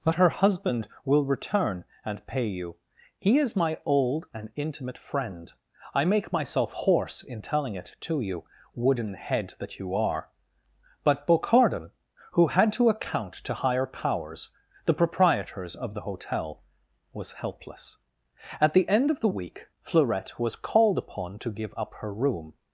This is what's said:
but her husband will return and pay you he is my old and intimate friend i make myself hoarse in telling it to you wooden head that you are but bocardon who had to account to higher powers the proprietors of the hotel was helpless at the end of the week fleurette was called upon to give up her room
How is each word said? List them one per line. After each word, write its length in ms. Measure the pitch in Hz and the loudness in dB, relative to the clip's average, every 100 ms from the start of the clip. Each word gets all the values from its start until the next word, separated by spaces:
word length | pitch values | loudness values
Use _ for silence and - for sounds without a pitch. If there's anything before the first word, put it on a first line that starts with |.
but 120 | - | 0
her 160 | 165 180 | 4 4
husband 580 | - 202 185 - 120 107 - | 6 2 2 -2 -2 -4 -8
will 220 | - 147 139 | 2 2 4
return 580 | 135 - 202 135 92 - _ - | -2 0 0 0 -2 -8 _ -8
and 200 | 104 - | -8 -4
pay 200 | 127 113 | -2 -2
you 300 | 92 87 - _ _ _ _ | -2 -6 -10 _ _ _ _
he 200 | 190 269 | 2 2
is 180 | 269 190 | 2 0
my 220 | 165 160 | -2 -2
old 440 | - 143 127 151 - | 0 2 2 -2 -6
and 160 | 110 110 - | -10 -10 -6
intimate 420 | 151 - 127 - | -6 -6 -8 -10
friend 540 | - 143 120 87 85 _ _ _ - | -6 -4 -4 -8 -14 _ _ _ -4
i 120 | 139 160 | 0 2
make 260 | 208 - | 2 0
myself 400 | 165 143 139 120 | -4 -2 -2 -2
hoarse 500 | - - 156 92 - | 0 2 2 0 -6
in 200 | - 113 | -8 -12
telling 340 | - 151 135 95 | -4 -4 -2 -6
it 200 | - _ | -10 _
to 200 | - 156 | -4 -2
you 240 | 98 90 _ _ _ | -2 -4 _ _ _
wooden 400 | - 123 123 107 92 | -2 0 2 -2 -8
head 400 | - 127 92 - | -4 -4 -4 -10
that 200 | 101 - | -12 -8
you 160 | 92 | -4
are 360 | 98 107 80 - _ _ _ _ _ _ _ | 0 0 -2 -6 _ _ _ _ _ _ _
but 240 | 151 143 - | 0 2 4
bocardon 640 | 165 - 247 165 101 82 _ _ _ - | 4 6 6 6 0 -8 _ _ _ -2
who 160 | - 160 | 4 4
had 240 | 175 214 | 6 4
to 140 | - 240 | 6 4
account 460 | 220 - 135 95 - | 2 -4 -4 -4 -10
to 100 | - | -8
higher 340 | 131 131 127 131 | -2 0 0 -2
powers 640 | - 143 98 78 82 - _ _ _ - | -2 -2 0 -4 -10 -12 _ _ _ -2
the 80 | |
proprietors 840 | 160 170 - 180 120 95 - 90 - | 2 0 4 4 4 -2 -8 -8 -6
of 180 | 117 | -8
the 80 | 104 | -6
hotel 600 | 101 92 - 113 80 78 _ _ _ _ _ | -8 -8 -4 -4 -4 -10 _ _ _ _ _
was 220 | 107 95 | -8 -8
helpless 640 | - 107 - - - - - _ _ _ _ - - | -6 -8 -8 -16 -10 -10 -10 _ _ _ _ -18 0
at 100 | 151 | 4
the 160 | 185 185 | 4 4
end 220 | 214 285 | 2 2
of 100 | 294 | 0
the 80 | 214 | -2
week 400 | 104 90 - - _ | -2 -8 -12 -20 _
fleurette 580 | - 170 131 98 - - | 0 2 2 0 -4 -4
was 160 | 120 - | -2 -2
called 420 | - - - 98 | 0 4 4 0
upon 420 | - - 90 101 | -4 -8 -8 -6
to 120 | 117 | -6
give 220 | 107 107 - | -6 -8 -6
up 200 | 107 - | -8 -6
her 180 | 107 | -8
room 400 | 101 135 90 78 _ _ | -2 -2 -2 -8 _ _